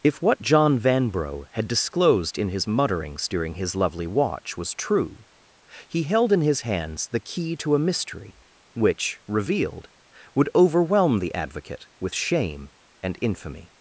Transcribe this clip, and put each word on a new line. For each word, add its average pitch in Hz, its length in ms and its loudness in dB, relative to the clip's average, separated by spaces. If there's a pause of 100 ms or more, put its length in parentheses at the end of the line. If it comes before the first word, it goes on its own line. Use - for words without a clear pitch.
If 147 160 2
what 208 220 2
John 147 380 4
Vanbrugh 95 720 0
had 110 160 -4
disclosed 117 720 2
in 101 100 0
his 92 160 -2
mutterings 98 640 -2
during 82 260 -2
his 90 220 -4
lovely 85 320 0
watch 104 500 -2
was 87 160 -6
true, - 520 -2 (640)
he 165 160 -2
held 214 280 2
in 190 100 6
his 147 200 2
hands 82 500 -4
the 117 80 0
key 165 380 -6
to 147 180 0
a 143 40 2
mystery, 151 600 -4 (340)
which, - 540 0
revealed, 107 640 -2 (420)
would 139 220 2
overwhelm 170 640 4
the 90 160 -2
Advocate 76 520 -8 (120)
with 92 160 -4
shame 76 560 -2 (320)
and 92 220 -4
infamy. 85 580 -6